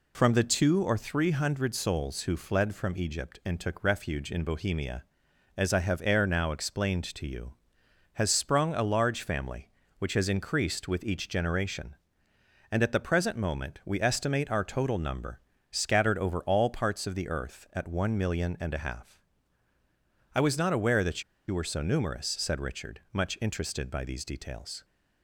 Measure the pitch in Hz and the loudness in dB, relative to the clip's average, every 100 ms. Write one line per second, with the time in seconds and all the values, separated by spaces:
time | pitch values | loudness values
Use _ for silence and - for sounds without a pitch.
0 | _ - 123 117 117 - 147 185 185 113 | _ 4 6 6 4 4 4 4 2 -2
1 | - 143 165 143 147 135 131 - 110 82 | -2 0 2 2 0 0 -2 0 0 0
2 | 69 - - 85 - 98 104 101 98 90 | 0 -4 -2 -4 0 2 2 0 -4 -2
3 | 87 76 65 - 95 87 90 - 98 101 | -4 -4 -8 -8 -4 -2 -4 0 0 0
4 | - 73 73 87 80 78 101 80 67 62 | -2 -4 -2 -2 -2 -2 -2 -2 -4 -8
5 | - _ _ _ _ - 95 95 92 90 | -12 _ _ _ _ -2 2 2 2 0
6 | 104 104 101 85 82 76 - - 101 90 | 4 4 4 2 0 -2 -4 -2 0 0
7 | - - 73 62 60 - _ _ _ _ | -4 -8 -8 -6 -10 -16 _ _ _ _
8 | _ - 107 - - 143 156 147 107 107 | _ -2 2 2 4 2 2 0 2 2
9 | 117 117 - 73 65 60 - _ _ _ | 2 0 -2 -2 -2 -8 -14 _ _ _
10 | 95 107 95 98 - 156 90 - - 90 | 0 2 2 0 0 0 0 -2 -2 -2
11 | 117 90 - 95 85 87 98 - 67 - | -2 -4 -2 -2 0 0 -2 -6 -10 -16
12 | _ _ _ _ _ _ _ 113 117 110 | _ _ _ _ _ _ _ 2 4 2
13 | - 170 190 - 92 71 67 - - 98 | 2 2 2 0 -2 -2 -6 -10 -4 0
14 | 113 - 143 139 147 110 98 131 131 104 | 2 2 0 0 0 -2 -2 -2 0 0
15 | 76 65 62 58 _ _ _ - - 107 | -2 -4 -8 -12 _ _ _ -6 2 4
16 | 107 95 92 85 - 101 120 - 110 104 | 4 2 0 -2 2 2 2 0 -2 -2
17 | 101 95 - 78 62 - - - 87 85 | -6 -6 -4 -4 -6 -12 -8 -8 -4 0
18 | 104 107 92 85 87 87 82 73 71 58 | 0 2 2 2 0 -2 -4 -4 -4 -8
19 | - _ _ _ _ _ _ _ _ _ | -14 _ _ _ _ _ _ _ _ _
20 | _ _ _ - 147 139 175 139 107 117 | _ _ _ 2 2 2 2 2 4 4
21 | 87 - - _ - 90 82 78 78 151 | 4 -2 -10 _ -4 -2 -2 -2 0 0
22 | 92 60 - - - 73 69 - 58 - | 0 -4 -6 -4 -2 -2 -4 -8 -12 -14
23 | _ 98 92 - 110 - 82 - 65 67 | _ -2 -2 -2 -4 -2 -4 -4 -4 -4
24 | 64 64 - 69 - 57 - - _ _ | -6 -8 -8 -8 -8 -12 -12 -14 _ _
25 | _ _ | _ _